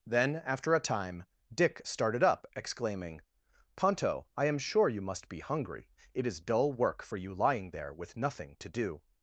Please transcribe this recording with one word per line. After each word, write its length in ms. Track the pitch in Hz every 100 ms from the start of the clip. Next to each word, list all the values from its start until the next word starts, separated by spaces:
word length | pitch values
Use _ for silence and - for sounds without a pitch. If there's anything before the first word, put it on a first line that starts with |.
| -
Then, 300 | 120 131 160
after 360 | - 135 -
a 60 | 160
time, 460 | - 113 92 90 90 _ _
Dick 300 | 110 170 -
started 400 | - - 113 120
up, 240 | 175 - -
exclaiming, 640 | - - - 113 98 87 78 _ _ _ _ _
"Ponto, 520 | - 190 202 110 69 - -
I 80 |
am 120 | 143 147
sure 300 | - 214 208
you 140 | 104
must 260 | 95 90 -
be 140 | 80
hungry; 500 | - 156 101 65 - _ -
it 120 | -
is 140 | 123 87
dull 320 | 87 113 143
work 320 | 123 120 -
for 140 | - 101
you 180 | 92
lying 360 | 92 123 123 92
there 220 | 80 71
with 220 | 78 87
nothing 400 | - 139 - 73 71
to 80 | -
do." 320 | 120 104 76 _ _